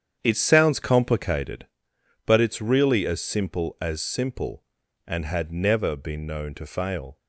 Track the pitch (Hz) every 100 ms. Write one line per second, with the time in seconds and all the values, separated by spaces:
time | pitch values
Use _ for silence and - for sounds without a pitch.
0 | _ _ 117 110 - 156 156 139 - 127
1 | 123 - - 76 64 58 - _ _ _
2 | _ _ - 113 117 - 110 127 139 117
3 | 80 85 - 107 95 90 82 - 85 78
4 | - - 131 - 64 53 _ _ _ _
5 | - 85 78 87 80 85 98 110 95 73
6 | 78 76 76 78 76 - 76 - 92 90
7 | 67 -